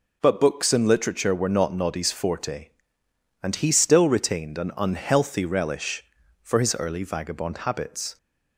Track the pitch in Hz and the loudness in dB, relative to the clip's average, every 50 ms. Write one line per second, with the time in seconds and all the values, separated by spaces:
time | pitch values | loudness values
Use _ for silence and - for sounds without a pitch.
0 | _ _ _ _ - 143 117 - 143 139 - - - - 135 120 113 107 113 117 | _ _ _ _ 4 4 4 6 4 4 4 2 0 0 2 2 4 4 4 2
1 | - 120 92 - - 101 95 87 92 92 98 101 95 - 92 90 90 85 82 90 | 2 -6 -6 -2 0 0 0 0 0 2 4 2 2 2 0 -2 -2 -2 -2 -2
2 | 85 - - - - 92 85 80 - - 73 71 80 _ _ _ _ _ _ _ | -4 -4 -4 -2 -2 -2 -2 -2 -6 -10 -10 -10 -14 _ _ _ _ _ _ _
3 | _ _ _ _ _ _ _ _ - 95 95 - - 156 151 - - - 151 170 | _ _ _ _ _ _ _ _ -6 -6 -4 -2 0 2 2 2 4 6 6 6
4 | 175 156 127 107 - - 98 82 78 76 76 82 87 90 - - 101 95 90 85 | 6 4 2 0 0 -2 -4 -4 -6 -8 -6 -6 -6 -6 -4 -2 -2 -2 -2 -4
5 | - - 139 143 143 - - 104 92 82 92 95 85 78 71 67 - - - - | -2 2 2 2 2 0 -2 -4 -2 0 -2 -2 -2 -2 -4 -6 -6 -8 -10 -10
6 | _ _ _ _ _ _ _ _ _ - - 117 123 117 - - 73 82 82 90 | _ _ _ _ _ _ _ _ _ 0 0 2 2 2 0 -2 -4 -4 -4 -6
7 | 95 - 98 - 90 - 82 80 82 85 80 - - 123 - - 76 - _ - | -6 -6 -6 -6 -6 -8 -8 -6 -6 -6 -6 -6 -6 -4 -4 -4 -6 -8 _ -10
8 | - - - _ _ _ _ _ _ _ _ | -10 -10 -12 _ _ _ _ _ _ _ _